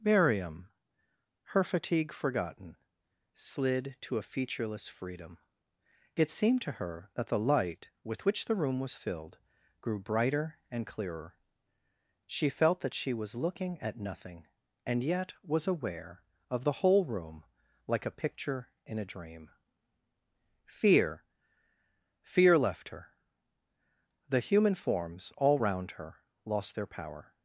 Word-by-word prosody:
Miriam, 105 - +3 0.8
her 195 - +6
fatigue 165 -3 0
forgotten, 120 - -4 0.6
slid 130 0 0
to - - -3
a - - -3
featureless 115 -5 -2
freedom. 90 -2 -11 0.8
It 160 -2 +3
seemed 235 +8 +4
to 145 - -5
her 90 0 -8
that 120 - -4
the - - +1
light 105 - +1
with 110 - -7
which 200 +2 +3
the 225 - +1
room 135 -8 0
was 135 -1 -2
filled 80 -2 -8 0.4
grew 110 -2 -3
brighter 130 +10 0
and 115 -3 -4
clearer. 85 -7 -8 0.9
She 145 - +1
felt 160 +5 +3
that 135 - -4
she 130 - +1
was 110 -1 -4
looking 180 +6 -3
at 120 - -6
nothing 90 -4 -10 0.4
and 120 0 +1
yet 180 +5 -1
was 160 +2 +1
aware 90 - -4 0.3
of 125 -1 -2
the 145 -1 0
whole 195 0 +6
room 80 - -7 0.4
like - - -1
a - - -6
picture 130 -3 -3 0.2
in 110 -1 -5
a 105 - -4
dream. 80 -4 -13 1.2
Fear - - +4 1.0
Fear 180 -2 +7
left 125 - -1
her. - - -15 1.2
The 130 - +4
human 205 - +4
forms 85 - -2
all 145 +1 +6
round 95 -7 -1
her - - -13 0.3
lost 105 -1 -1
their 105 -2 -4
power. 75 -2 -11
120 Hz, 135 wpm, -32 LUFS, -, 1.2 s, Fear